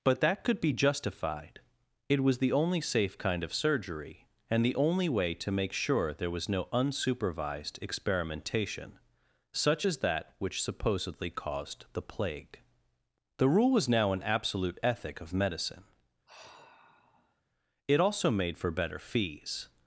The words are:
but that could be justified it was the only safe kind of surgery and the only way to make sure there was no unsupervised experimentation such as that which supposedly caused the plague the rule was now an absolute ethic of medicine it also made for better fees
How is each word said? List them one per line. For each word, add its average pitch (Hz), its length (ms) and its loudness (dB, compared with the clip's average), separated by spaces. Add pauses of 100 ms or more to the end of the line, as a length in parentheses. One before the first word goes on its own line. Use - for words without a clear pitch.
but 127 180 4
that 185 220 2
could 233 160 2
be 151 120 2
justified 87 880 -2 (480)
it 139 160 2
was 131 140 4
the 127 160 2
only 170 260 2
safe 107 380 0
kind 90 260 0
of 82 100 -8
surgery 92 760 -4 (220)
and 117 140 4
the 123 100 2
only 170 360 2
way 90 240 2
to - 180 -4
make 98 220 0
sure 90 400 0
there 87 160 -4
was 85 180 -4
no 98 240 -2
unsupervised 95 1080 -2
experimentation 85 1160 -4 (540)
such 156 340 0
as 185 140 0
that 80 400 -2
which - 240 -4
supposedly 92 680 -2
caused - 640 -8
the - 80 -4
plague - 580 -6 (760)
the 131 120 6
rule 226 220 6
was 185 180 2
now 110 220 4
an 92 100 0
absolute 98 640 -2
ethic 113 360 -2
of 82 140 -8
medicine 92 520 -2 (2000)
it 147 100 4
also 190 320 2
made 90 260 0
for 87 140 -2
better 82 280 -2
fees - 680 -4 (200)